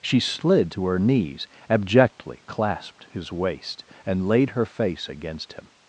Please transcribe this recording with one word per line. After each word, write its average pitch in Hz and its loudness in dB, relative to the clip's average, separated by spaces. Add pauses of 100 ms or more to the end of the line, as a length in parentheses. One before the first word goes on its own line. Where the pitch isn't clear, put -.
She - 2
slid 147 0
to 92 -4
her 92 0
knees, 95 0 (220)
abjectly 110 4
clasped - -6
his 85 -10
waist 87 -6 (220)
and 92 -2
laid 120 4
her 117 -2
face - -4
against 78 -12
him. - -20 (200)